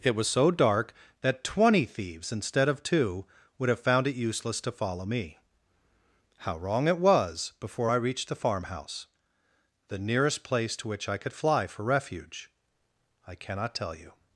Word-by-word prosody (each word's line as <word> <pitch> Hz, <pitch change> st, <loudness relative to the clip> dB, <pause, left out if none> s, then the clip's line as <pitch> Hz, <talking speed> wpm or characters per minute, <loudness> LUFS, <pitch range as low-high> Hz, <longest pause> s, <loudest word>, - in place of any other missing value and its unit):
It 125 Hz, -4 st, +3 dB
was 110 Hz, 0 st, 0 dB
so 130 Hz, +9 st, +5 dB
dark 115 Hz, -, +3 dB, 0.3 s
that 130 Hz, 0 st, 0 dB
twenty 210 Hz, -, +5 dB
thieves 90 Hz, -6 st, -9 dB
instead 120 Hz, +6 st, +1 dB
of 145 Hz, 0 st, -1 dB
two 105 Hz, -, +1 dB, 0.3 s
would 130 Hz, -1 st, -1 dB
have 120 Hz, -1 st, +2 dB
found 125 Hz, +2 st, +3 dB
it 140 Hz, -, -1 dB
useless 115 Hz, -2 st, -3 dB
to 120 Hz, -, -4 dB
follow 95 Hz, -6 st, -5 dB
me. 105 Hz, -8 st, -5 dB, 1.0 s
How -, -, -4 dB
wrong 105 Hz, -, -1 dB
it 175 Hz, 0 st, +3 dB
was 170 Hz, -, +4 dB
before 115 Hz, -2 st, -2 dB
I 120 Hz, -, +4 dB
reached 125 Hz, +1 st, -1 dB
the -, -, -3 dB
farmhouse -, -, -4 dB, 0.8 s
the 100 Hz, -, -7 dB
nearest 125 Hz, +9 st, +1 dB
place 115 Hz, -4 st, -1 dB
to -, -, -8 dB
which 105 Hz, 0 st, -5 dB
I 100 Hz, -1 st, -2 dB
could -, -, -7 dB
fly 155 Hz, -1 st, +2 dB
for 105 Hz, -, -11 dB
refuge 130 Hz, -, -3 dB, 0.7 s
I -, -, -14 dB
cannot -, -, -6 dB
tell 80 Hz, -, -5 dB
you. 85 Hz, +2 st, -20 dB
120 Hz, 170 wpm, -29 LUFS, 100-135 Hz, 1.0 s, so